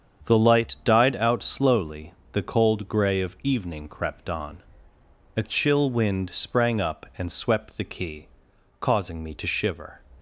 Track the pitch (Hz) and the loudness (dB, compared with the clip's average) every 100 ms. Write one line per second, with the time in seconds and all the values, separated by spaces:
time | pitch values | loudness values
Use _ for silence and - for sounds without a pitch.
0 | _ _ - 113 113 117 117 - - 113 | _ _ 2 6 6 4 2 -4 4 4
1 | 127 107 117 120 - - 135 117 80 76 | 4 2 0 0 -4 0 2 2 0 -10
2 | 78 _ - 101 - 117 110 107 101 107 | -16 _ -6 -4 -2 2 2 2 -2 0
3 | 101 95 92 - 139 131 90 76 73 - | 2 0 -2 -4 -2 -2 -4 -10 -12 -6
4 | 82 - - 85 73 78 - - - _ | -6 -6 -8 -6 -8 -14 -20 -20 -20 _
5 | _ _ _ - 104 - 143 143 143 120 | _ _ _ -6 -4 -2 2 2 2 2
6 | 107 95 92 - - 123 120 113 82 78 | 0 0 -4 -6 -2 0 2 2 -2 -4
7 | - - 87 - - 107 - - 101 - | -14 -8 -6 -4 0 0 -2 -10 -10 -6
8 | 87 78 - - _ _ _ _ - 110 | -8 -8 -18 -20 _ _ _ _ 0 0
9 | 90 82 80 - 92 - 104 78 73 - | -2 -8 -8 -6 -6 -2 -4 -4 -14 -20
10 | - - | -20 -20